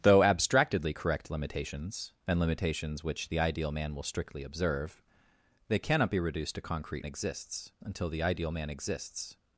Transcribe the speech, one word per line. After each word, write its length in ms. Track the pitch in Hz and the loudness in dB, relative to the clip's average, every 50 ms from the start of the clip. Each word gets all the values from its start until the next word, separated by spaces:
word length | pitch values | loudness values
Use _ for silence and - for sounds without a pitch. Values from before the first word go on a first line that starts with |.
| - | 10
Though 200 | 101 101 98 95 | 10 10 10 10
abstractedly 680 | 101 95 85 - - - 131 147 - - 90 76 80 76 | 8 6 4 2 4 4 4 4 4 0 0 0 -2 -4
correct 380 | - - 85 76 - - - | 0 0 0 0 0 -2 -6
limitations, 800 | 85 76 73 - - 73 71 - - 73 78 98 - - - - _ _ _ | -4 -4 -4 -4 -4 -6 -6 -6 -8 -8 -8 -8 -8 -10 -12 -12 _ _ _
and 120 | - 87 85 | 0 2 4
limitations 640 | 85 82 80 - - 82 78 - - 78 76 73 - | 4 2 2 2 0 -2 0 -2 -4 -6 -6 -4 -4
which 260 | 80 73 - - - | -4 -4 -4 -6 -2
the 100 | 82 80 | 0 2
ideal 320 | 80 82 76 80 78 76 | 2 2 0 0 -2 -2
man 240 | 73 76 76 76 73 | -2 -2 -4 -4 -6
will 80 | 71 71 | -6 -6
strictly 400 | - - 87 78 - - 76 69 | -4 -4 -6 -6 -6 -8 -10 -10
observe, 580 | 69 73 80 90 85 73 69 73 80 - - _ _ _ _ _ _ _ _ _ _ _ _ _ | -10 -4 0 0 0 0 0 -4 -8 -10 -18 _ _ _ _ _ _ _ _ _ _ _ _ _
they 120 | _ 110 98 | _ -2 -2
cannot 320 | - - 151 156 127 92 | 0 0 2 2 4 2
be 80 | 104 92 | 2 0
reduced 360 | 85 82 73 80 76 - - | 0 0 -2 -2 -4 -4 -6
to 60 | - | -10
concrete 460 | - - 85 78 76 - - 71 - | -6 -4 -4 -4 -4 -6 -8 -6 -6
exists 720 | 73 71 - - 92 69 - - - - - - - _ _ - | -8 -8 -4 -4 -4 -4 -6 -12 -12 -12 -12 -12 -14 _ _ -12
until 240 | 104 98 - 92 82 | -12 -6 -4 -4 -2
the 140 | 78 80 | -2 0
ideal 280 | 80 90 90 82 85 78 | 0 0 0 0 -2 -4
man 180 | 82 80 76 73 | -4 -4 -6 -6
exists. 720 | 73 71 - 104 87 67 - - - - - - - _ _ _ _ | -8 -8 -4 -4 -4 -4 -6 -12 -12 -12 -12 -12 -16 _ _ _ _